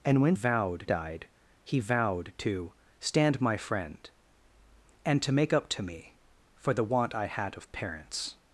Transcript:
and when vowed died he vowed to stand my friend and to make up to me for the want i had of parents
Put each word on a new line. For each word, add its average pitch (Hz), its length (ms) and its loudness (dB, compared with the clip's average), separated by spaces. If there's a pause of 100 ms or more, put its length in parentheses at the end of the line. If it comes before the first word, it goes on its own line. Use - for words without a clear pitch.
and 139 180 6
when 160 140 6
vowed 107 540 0
died 80 440 -4 (360)
he 139 160 -2
vowed 107 600 0
to 92 340 -4 (280)
stand 151 420 2
my 110 160 2
friend 87 520 -6 (960)
and 143 180 2
to 135 100 0
make 147 200 4
up 151 160 2
to - 140 -6
me 85 360 -12 (380)
for - 180 0
the 120 100 2
want 120 300 0
i 107 120 -2
had 95 320 -4
of - 140 -18
parents - 640 -8 (180)